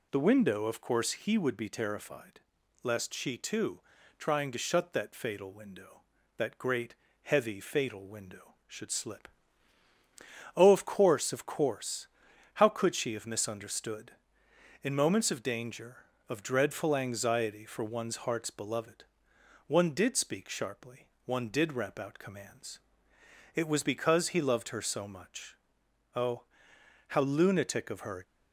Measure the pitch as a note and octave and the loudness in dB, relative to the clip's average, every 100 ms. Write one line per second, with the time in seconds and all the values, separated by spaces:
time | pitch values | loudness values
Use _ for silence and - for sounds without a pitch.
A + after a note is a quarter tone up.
0 | _ C#3 D#3+ C4+ E3+ G#2 A2 A#2 - A#2+ | _ 2 6 6 6 2 -2 -4 0 0
1 | A2+ - - A3 D3 G#2+ G#2+ - G#2+ G2+ | 0 -4 0 2 2 -2 -8 -4 -4 -4
2 | - C#2+ - - _ _ _ _ B2 A#2 | -10 -16 -18 -20 _ _ _ _ -2 -2
3 | - - D3+ A#2+ - A3 D#3+ - _ _ | -2 -6 -6 -6 -4 -2 -2 -4 _ _
4 | - _ - D3 C#3 A#2 - F3 E3+ B2+ | -20 _ -2 0 -2 -4 0 0 0 -4
5 | G#2+ - A#2+ G2+ G2 G2+ G#2 F#2 F#2+ - | -4 -6 -6 -6 -10 -14 -16 -16 -18 -20
6 | _ _ _ - A2+ - B2+ B2 A#2 - | _ _ _ -4 -4 -2 0 0 -2 -14
7 | _ _ - D3 A2+ G2 - D3+ C3 G2+ | _ _ 0 2 2 -10 -4 -2 -2 -6
8 | G2 G#2 F#2+ - - _ _ - G#2+ - | -14 -16 -16 -18 -20 _ _ -16 -8 -6
9 | A2+ G2 - _ _ _ _ _ _ _ | -6 -12 -16 _ _ _ _ _ _ _
10 | _ - - - - - F#3+ F#3+ - - | _ -20 -20 -20 -10 8 10 10 2 4
11 | F#3+ C3+ - B2+ - - C#3+ G2+ - - | 6 6 0 -6 -8 -2 -2 -2 -10 -10
12 | - _ _ - - - G#3+ - F#3 - | -12 _ _ -20 -18 6 6 6 0 0
13 | B2+ G#2+ A2+ A2+ - G#2 G2+ - - G#2+ | -4 -6 -6 -4 -4 -6 -8 -8 -6 -8
14 | A2+ - _ _ _ _ - - C#3 C#3 | -12 -20 _ _ _ _ -20 -8 -2 4
15 | D3+ G#3+ A3 D3 C3 A#2 A#2 A2 A#2 B2 | 4 4 2 -2 -2 -4 -6 -10 -14 -18
16 | _ _ _ A2+ - C3 D3 - E3 C#3 | _ _ _ -10 0 2 2 2 0 2
17 | B2+ A2+ A#2+ A#2 A2 G#2 G#2+ - A2 A#2 | 0 0 2 2 0 -4 -12 -8 -6 -6
18 | A#2 A2 - A#2 - - G#2 A2+ A2+ - | -6 -6 -4 -4 -6 -10 -4 -4 -6 -20
19 | - _ _ _ - - _ D#3 F3 C#3 | -20 _ _ _ -20 -20 _ 4 4 2
20 | A#3+ - - G2 - - G2 G2+ B2 A#2+ | 0 0 -4 -8 -10 -6 -6 -8 -20 -20
21 | _ _ - B2+ A#2 C3 D#3+ B2+ G2 - | _ _ -4 -2 0 0 0 -2 -6 -8
22 | G#2 - - G2 G2 - - - _ _ | -12 -12 -16 -16 -18 -18 -18 -18 _ _
23 | _ _ - - - - D#3+ D3+ D3+ B2 | _ _ -20 -20 -6 -4 0 0 0 0
24 | - E3 E3+ F3 C#3 A#2 - A2 - - | 4 4 2 0 2 0 -2 -6 -6 -6
25 | G2+ F#2+ F2 - - - _ _ _ _ | -8 -14 -16 -16 -16 -20 _ _ _ _
26 | _ B2 B2 A#2+ _ _ - - - _ | _ -2 -2 -4 _ _ -20 -20 -20 _
27 | _ D3+ C#3 D3 F#3 F#3 A#2+ A#2+ - G#2 | _ 0 2 4 4 4 0 -4 -6 -10
28 | A2 F#2 - _ _ | -8 -10 -12 _ _